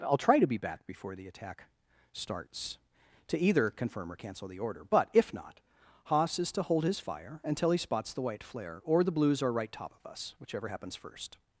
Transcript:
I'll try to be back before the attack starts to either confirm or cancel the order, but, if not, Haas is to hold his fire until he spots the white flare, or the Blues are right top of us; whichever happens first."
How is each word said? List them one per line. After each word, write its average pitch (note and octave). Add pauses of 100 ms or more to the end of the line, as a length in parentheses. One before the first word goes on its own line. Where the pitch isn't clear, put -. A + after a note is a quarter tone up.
I'll C#3
try C#4
to G3
be B2
back E2+
before F#2+
the F#2+
attack F#2 (480)
starts - (500)
to E3
either D#3+
confirm G2
or F2
cancel G2
the F#2
order, A2+
but, D#3+
if A3+
not, - (440)
Haas D#3
is F3
to F#3+
hold D#3+
his F#3
fire D#2
until E3
he F3
spots -
the -
white A#2
flare, F2+
or E3
the F3+
Blues D3
are B2+
right A2
top -
of -
us; -
whichever A2
happens F#2+
first." - (240)